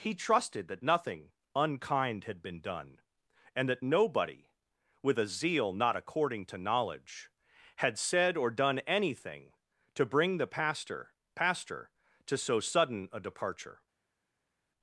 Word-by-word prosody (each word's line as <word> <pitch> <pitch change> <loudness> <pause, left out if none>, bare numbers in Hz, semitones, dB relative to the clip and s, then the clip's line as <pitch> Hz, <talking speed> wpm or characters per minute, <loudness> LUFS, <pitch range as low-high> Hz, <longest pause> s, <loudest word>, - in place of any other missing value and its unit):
He 220 0 -2
trusted 235 +5 +2
that - - -9
nothing 160 - +1 0.2
unkind 135 -6 0
had 105 -6 -9
been 85 -2 -10
done; 75 -5 -9 0.5
and 130 0 +1
that 125 0 -1
nobody 165 - +2 0.6
with 140 -1 +2
a 105 - +3
zeal 105 - +1
not 120 +5 +2
according 125 -11 -2
to 100 +1 -11
knowledge 110 +6 -3 0.5
had - - +2
said 180 -1 +4
or 120 - +2
done 135 +3 +2
anything 150 - -1 0.4
to - - +3
bring 165 +7 +3
the - - 0
pastor 155 -2 -3 0.2
pastor - - -1 0.4
to - - 0
so 110 - +1
sudden 115 - +2
a - - -9
departure. - - -8
135 Hz, 135 wpm, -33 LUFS, 105-165 Hz, 0.6 s, said